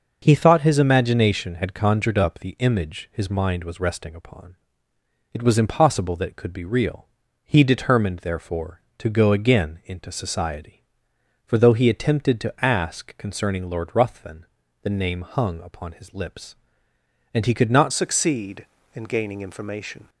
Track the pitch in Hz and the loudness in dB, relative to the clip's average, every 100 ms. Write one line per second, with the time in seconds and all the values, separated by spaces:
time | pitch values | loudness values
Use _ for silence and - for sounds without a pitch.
0 | _ _ - 147 165 165 151 143 139 131 | _ _ 4 6 6 6 4 2 4 4
1 | 120 120 107 101 92 85 95 - 104 107 | 4 2 2 2 -6 -6 -8 0 0 2
2 | 113 104 95 - 95 - 123 107 80 - | 0 0 0 -2 -14 -2 0 0 -4 -10
3 | - - 95 98 95 90 85 82 90 - | -12 -8 -4 -2 -2 -2 -6 -4 -4 -4
4 | - 82 - - 92 92 _ _ _ _ | -14 -16 -18 -20 -20 -20 _ _ _ _
5 | _ _ _ 117 120 110 110 - 156 - | _ _ _ -2 2 2 0 4 2 2
6 | 87 87 90 - - 95 87 123 101 - | -6 -6 -8 -8 -12 -10 -4 -2 -2 -6
7 | _ _ _ _ _ 151 131 123 - 123 | _ _ _ _ _ 4 6 2 2 2
8 | 101 87 87 82 - 82 80 - _ _ | 2 -4 -6 -8 -6 -8 -8 -14 _ _
9 | 117 107 107 104 107 123 78 80 - 92 | -2 2 4 4 2 2 0 -8 -14 -14
10 | - - - - 82 76 - _ _ _ | -12 -12 -8 -6 -6 -8 -14 _ _ _
11 | _ _ _ _ _ 113 120 117 120 107 | _ _ _ _ _ 6 6 6 2 2
12 | - 147 143 113 113 - 131 107 82 - | 0 0 0 -2 -6 -2 0 0 -2 -10
13 | - - 104 - 104 95 92 87 85 117 | -20 -12 -12 -6 -4 -4 -6 -6 -2 0
14 | 120 - 82 82 - _ _ _ 104 98 | 0 -2 -20 -20 -20 _ _ _ -6 -2
15 | 92 90 87 - 110 85 90 - 87 - | -4 -4 -6 -4 -2 -4 -14 -14 -14 -14
16 | - 95 85 - - _ _ _ _ _ | -18 -12 -10 -12 -20 _ _ _ _ _
17 | _ _ _ 117 104 113 110 127 143 - | _ _ _ -2 0 0 4 4 2 -2
18 | - - 175 131 98 98 - _ _ 127 | -4 -2 -2 -2 -6 -14 -20 _ _ -14
19 | 110 113 107 101 98 - 104 104 95 - | -4 -4 -4 -8 -12 -12 -10 -10 -12 -16
20 | - _ | -20 _